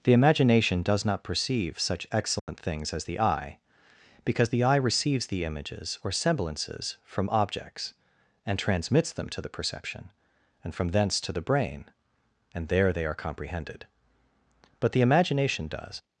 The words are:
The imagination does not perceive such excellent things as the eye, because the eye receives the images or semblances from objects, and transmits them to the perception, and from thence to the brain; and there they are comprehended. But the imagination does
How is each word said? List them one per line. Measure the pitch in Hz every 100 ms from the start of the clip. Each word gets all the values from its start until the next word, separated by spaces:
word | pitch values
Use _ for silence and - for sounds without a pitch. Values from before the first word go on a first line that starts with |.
The | -
imagination | 120 139 156 131 117 - 90
does | 87 104
not | 107 98
perceive | - 85 - 127 82 -
such | - 87 -
excellent | 110 - - - -
things | - 78 78
as | 80
the | - 90
eye, | 110 73 71 - _ _ _ _ - _
because | - 117 117
the | 120
eye | 123 139
receives | 127 - 147 135 -
the | 95
images | 82 76 - - 82 -
or | 101
semblances | - 165 151 82 78 - 78 - -
from | _ - 95
objects, | 110 101 - - - - _ _ _ _ _
and | - 98
transmits | - 90 - 120 -
them | - 80
to | -
the | -
perception, | - - - - - - _ _ _ _ _
and | -
from | - 87
thence | 98 101 -
to | -
the | 82
brain; | - 139 90 71 - _ _ _ _ _ _
and | 87 82
there | 90 95
they | 85
are | 78
comprehended. | 76 80 73 76 87 73 - - _ _ _ _ _ _ _ _ _
But | 120
the | 127
imagination | 123 156 180 139 139 - 78
does | - - - _ _